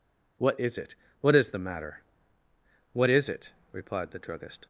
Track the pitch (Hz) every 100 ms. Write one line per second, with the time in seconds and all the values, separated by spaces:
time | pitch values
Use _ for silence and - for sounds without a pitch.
0 | _ _ _ _ 127 113 120 110 76 -
1 | _ _ 139 147 120 98 92 85 78 -
2 | _ _ _ _ _ _ _ _ _ 120
3 | 123 135 139 82 - _ _ 95 - 98
4 | 85 92 - 82 78 -